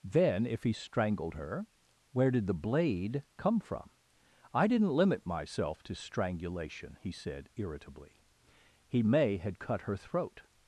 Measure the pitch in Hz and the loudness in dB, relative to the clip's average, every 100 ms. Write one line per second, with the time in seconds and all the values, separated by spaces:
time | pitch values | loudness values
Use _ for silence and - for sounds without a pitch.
0 | 98 147 180 95 120 113 120 110 - - | 2 4 4 4 0 0 0 -2 -2 2
1 | 107 104 82 78 76 135 220 _ _ _ | 2 2 -2 -6 -6 -6 -8 _ _ _
2 | _ 127 131 123 98 87 101 139 170 90 | _ 2 4 4 2 -2 0 2 2 0
3 | 101 139 - - 185 226 - - - _ | -2 -4 -8 -2 0 0 -2 -8 -8 _
4 | _ _ _ _ - 123 208 240 202 139 | _ _ _ _ -4 0 2 4 4 6
5 | 190 135 - 82 76 - 78 78 - 92 | 4 4 -2 -4 -4 -2 -2 -2 -8 -10
6 | - - 92 87 87 90 78 - 69 69 | -6 -2 -2 -2 -4 -6 -6 -10 -16 -10
7 | 92 - - 71 69 - 98 73 - 69 | -8 -6 -8 -8 -10 -8 -6 -6 -12 -18
8 | 73 _ _ _ _ _ _ _ _ 123 | -20 _ _ _ _ _ _ _ _ 2
9 | 107 143 127 98 92 87 - 107 - 98 | 4 4 4 0 -4 -8 -6 -4 -4 -6
10 | - 170 139 - - _ | -4 -6 -6 -12 -20 _